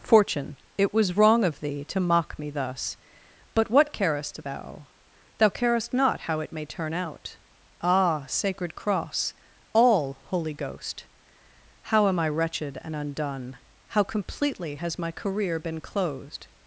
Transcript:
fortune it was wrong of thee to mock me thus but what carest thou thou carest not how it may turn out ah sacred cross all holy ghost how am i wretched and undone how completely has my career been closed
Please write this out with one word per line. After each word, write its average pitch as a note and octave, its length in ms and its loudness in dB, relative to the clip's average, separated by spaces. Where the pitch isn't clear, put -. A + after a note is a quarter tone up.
fortune D#3 560 4
it G3 160 2
was G3 220 2
wrong G#3+ 300 6
of D#3 160 -2
thee C#3+ 240 -4
to - 160 -4
mock E3+ 380 2
me D3+ 120 -6
thus C3 460 -6
but A3 160 2
what C4+ 220 6
carest D3+ 500 -2
thou - 460 -10
thou G#3+ 120 4
carest A#3+ 420 0
not B3 300 0
how D#3 180 -2
it D#3 140 -8
may D#3 100 -6
turn D#3 300 -6
out E3+ 420 -8
ah F3 440 4
sacred F3+ 500 -4
cross - 580 -2
all G3 440 4
holy D#3+ 260 0
ghost C3+ 500 -8
how G#3+ 240 4
am F#3 100 2
i D#3+ 120 2
wretched D3+ 520 -2
and D#3 140 -6
undone C#3 640 -4
how G#3 140 2
completely G3 760 -2
has E3+ 260 -4
my E3 100 -2
career F#3+ 480 -2
been D#3+ 220 -6
closed D3 680 -6